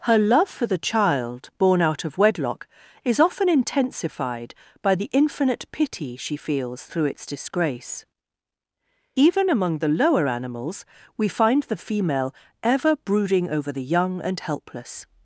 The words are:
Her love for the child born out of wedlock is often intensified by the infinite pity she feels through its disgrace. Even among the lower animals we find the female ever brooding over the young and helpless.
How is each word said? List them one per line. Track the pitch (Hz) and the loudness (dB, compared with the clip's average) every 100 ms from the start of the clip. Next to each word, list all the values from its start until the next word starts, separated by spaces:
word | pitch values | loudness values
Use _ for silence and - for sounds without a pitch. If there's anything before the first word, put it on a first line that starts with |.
Her | - 226 | 4 4
love | 208 254 392 | 6 4 2
for | - | -2
the | 226 180 | -4 -2
child | - 220 196 139 120 123 - _ | -2 2 2 2 -2 -8 -14 _
born | 190 180 | 2 4
out | 165 151 | 2 0
of | 160 160 | -6 2
wedlock | 208 196 127 - - _ - _ | 2 4 -4 -4 -10 _ -20 _
is | 254 233 | -2 4
often | 349 - 359 | 2 4 2
intensified | 311 247 285 254 - 156 - 127 120 120 - - _ | 2 2 0 -2 -4 -8 -4 -6 -6 -10 -16 -20 _
by | 196 | 0
the | 185 202 | 0 0
infinite | 277 302 - 262 240 - | 2 2 2 0 0 -6
pity | - 302 - 135 123 | -4 -4 -4 -10 -8
she | - | -8
feels | 147 - 143 123 123 | -8 -2 -2 -2 -8
through | - 170 | -8 -2
its | 147 - | -2 -4
disgrace. | - 143 - 175 160 123 - - _ _ _ _ _ _ _ _ _ _ _ | -10 -10 -6 -2 -2 -4 -10 -16 _ _ _ _ _ _ _ _ _ _ _
Even | - 302 381 381 | 4 4 4 0
among | 247 180 156 | 2 0 0
the | 151 | 0
lower | 160 302 254 143 | 2 2 2 0
animals | 120 123 120 127 196 - - - - | -2 -6 -6 -8 -10 -16 -20 -18 -4
we | 214 | -2
find | - 220 269 | 2 2 2
the | - 220 | 0 -8
female | - 214 175 139 131 _ _ _ | -4 -2 0 0 -2 _ _ _
ever | 226 262 311 | 0 2 0
brooding | 302 - 208 196 185 175 | 0 0 0 2 0 0
over | 151 143 | -2 -4
the | 135 | -6
young | 127 170 185 180 | 0 0 0 -2
and | - 185 | -4 -6
helpless. | - 151 - 120 - - - _ | -4 -6 -6 -14 -14 -18 -20 _